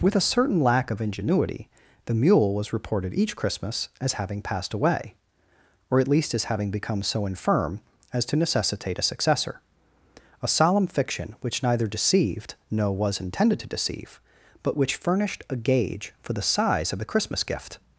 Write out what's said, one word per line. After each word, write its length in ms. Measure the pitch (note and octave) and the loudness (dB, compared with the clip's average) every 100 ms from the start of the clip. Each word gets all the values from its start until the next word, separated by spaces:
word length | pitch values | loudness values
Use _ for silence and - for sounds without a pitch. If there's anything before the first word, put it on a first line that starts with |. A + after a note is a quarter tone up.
With 140 | F3+ | 4
a 60 | G3+ | 2
certain 380 | - - B3+ F#3 | 2 2 2 4
lack 300 | B2+ B2 B2 | 4 4 2
of 100 | G#2+ | -2
ingenuity 680 | G#2+ G2+ G2 F#3+ F2+ - - _ _ _ | -2 -2 2 2 2 -2 -12 _ _ _
the 100 | - | -2
mule 400 | A2+ C#3+ G3 G2+ | 2 6 6 6
was 180 | G2+ G#2 | 2 -2
reported 400 | A2 - G#2 F#2 | -4 -2 -2 -2
each 220 | F3+ G#3 | 0 -2
Christmas 540 | - G2+ - G2 - - _ | 0 -4 -2 -6 -6 -8 _
as 120 | C#3 | -4
having 280 | - G2 G2+ | -4 -4 -6
passed 320 | - G2 - | -4 -6 -4
away, 400 | G#2 D3+ D3+ - _ _ _ _ _ _ _ _ | 0 0 0 -6 _ _ _ _ _ _ _ _
or 80 | C3 | 2
at 80 | C3 | 4
least 260 | D3 - | 2 2
as 120 | A#2 | -4
having 260 | - A2 G2+ | -2 -2 -2
become 320 | G2+ - G#2 | -4 -2 -2
so 240 | F#2+ A2+ G2+ | -2 -2 -2
infirm 540 | F#2 - D#3+ D#2 G2 _ _ _ | -2 2 2 0 -6 _ _ _
as 140 | B2 | -4
to 100 | - | 0
necessitate 640 | D3+ E3 A#2+ - G2+ - F2+ | 0 2 0 0 -4 -4 -2
a 60 | |
successor 580 | - - - D3 - - _ _ _ _ _ - _ _ | -4 -2 0 0 -2 -10 _ _ _ _ _ -20 _ _
a 60 | B2 | -4
solemn 400 | - E3 G3+ F#3+ | 4 4 4 2
fiction 480 | - B2+ - E2+ A2 | 0 -2 -4 -8 -6
which 200 | B2 - | -6 -2
neither 240 | B2 A#2+ | 0 2
deceived 720 | A2 G2+ - F#3+ A2 - - - _ | 0 0 2 2 2 -2 -10 -18 _
no 200 | A2 G#2 | 0 0
was 300 | G2 G#2 G2+ | 2 -2 -2
intended 380 | F#2 - A3+ - | -6 2 2 2
to 100 | - | -4
deceive, 540 | - - - - - _ _ _ _ | -6 -4 -6 -10 -20 _ _ _ _
but 120 | C#3+ | -4
which 220 | D3+ C3 - | 0 -2 0
furnished 480 | - F#3+ G#3 - - | 0 0 -2 -6 -8
a 60 | B2+ | -4
gauge 580 | A2+ C3 F#2 G2+ - _ | 2 2 2 -4 -12 _
for 100 | - | -6
the 160 | G#2+ - | -4 -2
size 460 | - A3 F#2 D#2+ | 0 0 0 -2
of 40 | G2 | -4
the 60 | |
Christmas 400 | G#2+ - - - | -2 -2 -2 -6
gift. 340 | - D2 - - _ | -4 -6 -8 -18 _